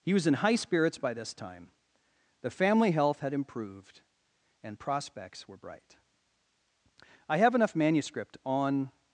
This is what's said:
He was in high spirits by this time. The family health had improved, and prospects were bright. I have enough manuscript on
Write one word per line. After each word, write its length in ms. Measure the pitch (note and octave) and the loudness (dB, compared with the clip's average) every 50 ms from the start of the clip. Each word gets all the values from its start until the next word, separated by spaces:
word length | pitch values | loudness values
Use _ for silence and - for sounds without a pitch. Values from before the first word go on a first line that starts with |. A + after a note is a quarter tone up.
He 120 | _ E3+ F#3+ | _ 2 0
was 120 | G3+ D3+ | 2 4
in 100 | E3 C#3 | 4 2
high 200 | - F#3+ G#3+ A#3 | 4 2 2 2
spirits 440 | A3 - _ F#3 E3+ D#3+ E3 - | 0 -2 _ 0 2 2 0 0
by 160 | - - B2+ A#2 | -2 -6 -6 -6
this 200 | A#2 A2 - - | -6 -10 -12 -12
time. 380 | - A2+ F#2 F2+ F2 F2 E2+ _ _ _ _ _ _ _ _ _ _ _ _ _ _ | -12 -14 -14 -14 -16 -20 -20 _ _ _ _ _ _ _ _ _ _ _ _ _ _
The 80 | - B2 | -8 -8
family 420 | - - F#3 G3 G#3+ A3+ A3+ G3+ | -2 0 2 4 4 4 4 4
health 280 | D#3+ D#3 D3 D3 D3 - | 4 4 2 2 0 -2
had 140 | D3+ C#3 C#3+ | -4 -4 -4
improved, 680 | C#3 C#3 - - A#2+ A2 G2 G2 G2 F#2+ - _ - _ _ _ _ _ _ _ _ _ _ _ _ - | -4 -4 -6 -8 -10 -10 -10 -12 -16 -20 -20 _ -20 _ _ _ _ _ _ _ _ _ _ _ _ -14
and 160 | A2 G#2 - | -14 -14 -10
prospects 680 | - D3 C#3 C#3+ C#3 - _ - F#2 F2+ - - - | -6 -4 -4 -4 -6 -8 _ -16 -16 -16 -16 -18 -18
were 100 | - G2 | -18 -20
bright. 400 | F#2 - F2+ E2+ - _ _ - _ _ _ _ _ _ _ _ _ _ _ _ _ _ _ _ _ _ _ _ _ - - - _ _ | -18 -16 -18 -18 -18 _ _ -20 _ _ _ _ _ _ _ _ _ _ _ _ _ _ _ _ _ _ _ _ _ -20 -20 -20 _ _
I 100 | - D3+ | -4 2
have 180 | E3 G#3+ B3 A#3+ | 4 4 4 6
enough 200 | B3 A3 G3 - | 4 2 2 2
manuscript 600 | D#3+ D3+ D#3 D#3+ D3+ C3+ - - B2 G#2 _ - - _ | 2 2 4 4 2 0 -2 -8 -10 -10 _ -16 -14 _
on 460 | C3+ C3 C#3 C#3 C#3 C#3 C#3 C3+ B2+ _ _ _ _ | -4 -2 -2 0 0 -2 -2 -4 -8 _ _ _ _